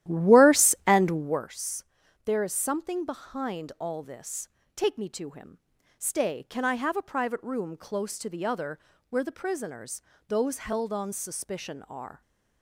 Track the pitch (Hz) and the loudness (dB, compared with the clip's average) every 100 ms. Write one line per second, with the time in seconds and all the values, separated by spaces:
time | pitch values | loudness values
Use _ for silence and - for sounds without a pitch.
0 | - 165 175 240 277 294 - - - 196 | -4 0 10 12 12 8 4 2 4 6
1 | 180 165 143 151 113 - - - _ _ | 6 0 -2 -4 -4 -10 -10 -10 _ _
2 | _ _ - 214 196 - - 302 330 359 | _ _ -2 -2 0 -2 -2 -4 -4 -6
3 | 311 269 - 269 262 180 156 - 170 160 | -4 -8 -12 -8 -6 -6 -10 -8 -8 -6
4 | 139 127 - - - _ _ - 415 - | -10 -14 -10 -10 -12 _ _ -2 -2 -2
5 | 190 - 156 147 - - _ _ _ _ | -10 -8 -12 -12 -20 -20 _ _ _ _
6 | - 320 220 147 - 247 254 247 285 370 | -4 0 0 -2 -8 -2 -2 0 -2 -4
7 | - 277 240 233 233 262 170 160 - 202 | -4 -2 -2 -4 -4 -4 -4 -8 -6 -4
8 | 208 - 214 170 202 233 147 156 _ _ | -4 -8 -10 -4 -4 -4 -6 -10 _ _
9 | _ 247 269 - 370 349 202 120 113 - | _ -4 -4 -6 -6 -4 -6 -12 -12 -14
10 | _ _ _ 214 262 262 - 220 226 208 | _ _ _ 0 0 -4 -4 -4 -2 -4
11 | 196 202 185 - - 190 - 139 - 131 | -6 -8 -10 -10 -8 -10 -10 -14 -14 -14
12 | 123 - _ _ _ _ | -14 -16 _ _ _ _